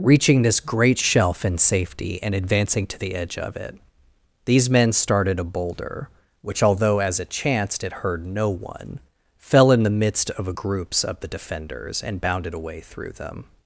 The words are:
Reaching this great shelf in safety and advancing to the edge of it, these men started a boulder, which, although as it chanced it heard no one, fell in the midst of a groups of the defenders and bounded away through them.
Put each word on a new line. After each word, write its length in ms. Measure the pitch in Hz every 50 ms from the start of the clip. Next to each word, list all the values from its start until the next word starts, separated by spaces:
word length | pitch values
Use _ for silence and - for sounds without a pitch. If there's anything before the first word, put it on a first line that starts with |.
| 190
Reaching 380 | 131 143 143 - - 139 131
this 180 | 117 117 113 -
great 380 | - - - 113 120 127 127
shelf 480 | - - - - 127 98 90 85 - -
in 140 | 101 90 87
safety 600 | - - 101 95 90 - - - - 92 92 92 -
and 100 | 107 98
advancing 540 | 98 92 95 104 101 104 101 - 113 98
to 100 | - -
the 160 | - 101 95 92
edge 240 | 90 87 82 -
of 180 | 90 - - -
it, 200 | - 98 - - - _ _ _ _ _ _ _ _ _ _ _ _ _
these 220 | - 123 135 123
men 260 | 127 127 123 117 113 110
started 460 | - - - 110 101 95 98 95 87
a 40 | 90
boulder, 680 | 87 90 90 90 87 - - 60 - - - - - _ _ _ _ _ _
which, 220 | - 101 101 - 113
although 360 | 104 98 98 110 107 104 101
as 200 | 98 95 92 98
it 100 | 92 -
chanced 540 | - - - 147 135 110 101 98 - - -
it 100 | 92 -
heard 320 | - - 95 87 82 82
no 240 | 92 95 104 107 104
one, 500 | 95 - - - - - - - - - _ _ _ _ _ _ _
fell 320 | _ _ - - 135 131 131
in 140 | 127 117 110
the 80 | 104
midst 400 | 104 104 107 107 - - - -
of 160 | - - 95
a 60 | 92
groups 520 | 87 - - 98 98 95 85 - - -
of 160 | - - 95 -
the 80 | -
defenders 760 | - 87 85 - - 87 80 80 76 71 58 - - - -
and 200 | - 123 101 90
bounded 340 | - 92 90 92 87 85
away 260 | 82 82 80 80 80 80
through 340 | - - - - - -
them. 340 | 85 - 80 78 82 - - - _ _ _